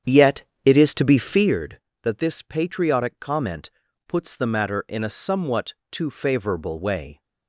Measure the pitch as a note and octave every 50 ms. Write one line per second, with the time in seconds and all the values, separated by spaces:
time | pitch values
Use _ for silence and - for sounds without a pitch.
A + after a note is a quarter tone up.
0 | _ C3 C3 C#3+ C#3 C3+ - - _ _ _ _ _ C3+ C3 C#3+ D3+ C#3+ - -
1 | D3 B2+ C#3+ B2 - - - G3 G#3 G3 A#2+ F2 D#2 C#2 - _ _ _ _ _
2 | _ A#2 G#2+ _ D#3+ E3 - - - _ - D#3+ E3 F3 - - F3 D#3 C#3 B2
3 | A#2+ A#2+ _ _ - C#3 D3 D#3 C3+ F#2+ E2+ D#2 - - _ _ _ _ _ _
4 | _ - - E3+ E3+ - - - C3 A#2 A2 G#2+ G#2 G2 G2+ G2+ - - - A2
5 | A2 G#2+ - - - - F#3+ G3 F3+ C#3+ A#2+ G#2+ - - - _ _ _ - -
6 | E3 C#3+ - - - C#3 C3 A#2+ F#2+ G#2+ F#2 E2+ D#2 F2 D#2+ D#2+ F2 G#2 G2 E2+
7 | C#2+ C2 D2+ _ _ _ _ _ _